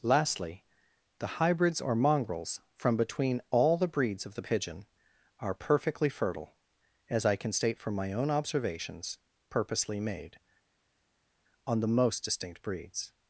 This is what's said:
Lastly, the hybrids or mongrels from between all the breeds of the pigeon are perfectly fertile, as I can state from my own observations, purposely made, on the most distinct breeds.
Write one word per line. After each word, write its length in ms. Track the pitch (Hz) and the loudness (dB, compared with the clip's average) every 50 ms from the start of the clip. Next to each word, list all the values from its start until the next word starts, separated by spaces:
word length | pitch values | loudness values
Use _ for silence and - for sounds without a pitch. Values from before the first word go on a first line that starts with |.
Lastly, 600 | - 117 131 147 156 - - - 92 82 85 - _ _ _ _ _ _ _ _ _ _ _ _ | 4 4 4 4 4 0 -4 -4 -6 -8 -8 -12 _ _ _ _ _ _ _ _ _ _ _ _
the 220 | - 104 - - | -8 -8 -2 2
hybrids 380 | 160 170 175 160 175 175 165 - | 2 2 4 4 2 2 2 0
or 160 | 139 131 117 | -2 0 2
mongrels 640 | 113 127 147 151 147 120 - 87 82 85 - - - _ _ _ | 4 4 4 4 4 2 -2 -4 -6 -6 -8 -10 -12 _ _ _
from 240 | - - 123 117 | 0 2 2 4
between 440 | 110 117 - - - 135 131 127 123 - _ | 4 0 0 0 -2 0 0 0 -2 -2 _
all 260 | - 120 127 156 170 | 4 4 6 6 4
the 100 | 170 185 | 2 0
breeds 380 | 170 - 147 131 110 98 95 - | 0 2 0 0 0 0 -4 -8
of 80 | 101 98 | -10 -10
the 80 | - | -10
pigeon 460 | 95 - 117 104 - 87 82 87 98 _ _ _ _ _ _ _ _ _ _ _ | -2 0 0 0 0 -4 -8 -12 -14 _ _ _ _ _ _ _ _ _ _ _
are 140 | 123 101 | -4 -4
perfectly 580 | 92 _ - - 147 143 - 165 - - 156 143 | -4 _ 2 2 2 2 2 -2 0 0 0 0
fertile, 420 | - - 113 95 85 82 78 - _ _ _ _ _ _ _ _ _ _ _ _ | 0 0 -2 -2 -2 -4 -10 -12 _ _ _ _ _ _ _ _ _ _ _ _
as 160 | 120 113 - | -2 2 4
I 100 | 107 101 | 4 2
can 160 | - - 113 | 2 -2 -4
state 280 | 101 - - 117 113 | -2 0 0 0 -2
from 180 | _ - 113 104 | _ -6 -4 -4
my 160 | 98 95 95 | -2 -2 -2
own 180 | 98 110 135 151 | -2 -2 0 0
observations, 920 | 147 147 151 - - 143 120 98 82 82 - - 85 85 - - - _ _ _ _ _ _ _ | 0 -2 -2 -2 -4 -2 -2 -2 -4 -6 -8 -10 -10 -12 -12 -12 -12 _ _ _ _ _ _ _
purposely 520 | - 117 107 - 110 - - - 104 104 | -2 -2 -2 0 -2 -4 -4 -4 -4 -4
made, 380 | 104 110 98 80 76 - - - _ _ _ _ _ _ _ _ _ _ _ _ _ _ _ _ _ _ _ _ _ _ _ _ _ | -4 -4 -4 -6 -10 -14 -18 -20 _ _ _ _ _ _ _ _ _ _ _ _ _ _ _ _ _ _ _ _ _ _ _ _ _
on 140 | 131 117 113 | -2 0 0
the 60 | 110 | 2
most 380 | 110 113 123 127 117 - - - | 2 4 4 4 2 2 -2 -6
distinct 380 | - - - 95 90 85 - | -8 -6 -6 -8 -12 -12 -10
breeds. 500 | - 107 95 82 78 - - - - - _ _ _ | -8 -6 -6 -6 -8 -10 -10 -12 -12 -12 _ _ _